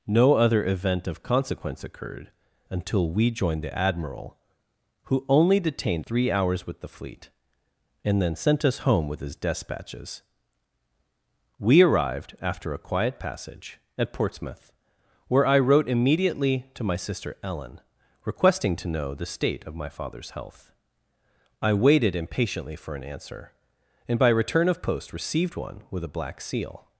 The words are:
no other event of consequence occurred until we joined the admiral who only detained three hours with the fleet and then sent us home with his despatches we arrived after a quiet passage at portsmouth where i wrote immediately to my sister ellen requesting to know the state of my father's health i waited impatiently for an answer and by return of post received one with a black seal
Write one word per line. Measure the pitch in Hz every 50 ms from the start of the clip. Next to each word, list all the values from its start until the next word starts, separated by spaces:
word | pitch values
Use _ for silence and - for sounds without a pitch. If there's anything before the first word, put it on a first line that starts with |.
| _
no | 107 104 117 123 139 147
other | 113 117 113 113 107 -
event | 95 98 90 92 95 92 90 -
of | 92 82 - -
consequence | - 120 131 139 - 87 - - 76 69 - -
occurred | - - - - - 50 - - - _ _ _ _ _ _ _ _
until | 92 90 - - - 101 87 80
we | 85 104 113 120
joined | 113 - 101 85 80 78
the | 76 76 -
admiral | - 92 98 87 85 80 69 64 55 - - _ _ _ _ _ _ _ _ _ _ _ _ _ _ _
who | - 131 131 131 -
only | 139 151 165 185 196 202
detained | 170 165 - - - 120 87 82
three | 78 - 113 120 123 117
hours | 87 101 95 90 90 90 -
with | - 82 _
the | - -
fleet | - - 80 69 - - - - _ _ _ _ _ _ _ _ _ _ _ _ _ _ _
and | 107 101 101
then | 92 85 82
sent | - - 147 151 147 -
us | 135 - -
home | - 135 113 87 78 73
with | 73 69
his | 73 71 73
despatches | _ - 85 80 - - - - - - - - 60 62 - - - _ _ _ _ _ _ _ _ _ _ _ _ _ _ _ _ _ _ _ _ _ _ _ _ _ _ _ _
we | 104 110 135 170
arrived | 185 160 110 82 73 64 64 69 - - - _
after | 87 90 87 - - 82
a | 73 -
quiet | - - 95 92 104 127 131 -
passage | - 80 55 - - - 55 - - - - _ _ _ _ -
at | 120 - -
portsmouth | - 113 95 - - 78 67 62 _ _ _ _ _ _ _ _ _ _ _ _ _ _ _
where | 123 135 123
i | 127 139 139
wrote | 127 127 139 151 147 -
immediately | 127 120 120 135 151 170 185 185 - 117 139 135 131 123 131 _ _
to | - 120
my | 98 87
sister | 90 - - 92 - - 76 - _
ellen | - 95 90 76 69 60 64 - _ _ _ _ _ _ _ _ _
requesting | 107 - - - 185 185 - - 101 87
to | - - 90
know | 80 78 73 67 71
the | 71 -
state | - - - - 120 76 - -
of | 82 78
my | 80 76 71
father's | - - 73 64 - 58 - -
health | - 71 55 50 - - _ _ _ _ _ _ _ _ _ _ _ _ _ _ _ _ _ _ _ _
i | - 107 104
waited | 101 110 139 156 156 120 98 87
impatiently | 87 82 - - - 120 110 - 90 69 76 78
for | - - - 76
an | 69 65
answer | 69 71 69 - - - 53 - - _ _ _ _ _ _ _ _ _ _ _ -
and | 120 113
by | 131 120
return | 117 113 110 - - 165 170 180
of | 175 -
post | - - 82 69 - -
received | - 82 - - - 156 180 175 -
one | - 62 55 50 - - _
with | 95 90 82
a | 73 -
black | 85 73 67 71 -
seal | - - - 120 90 - - - _ _ _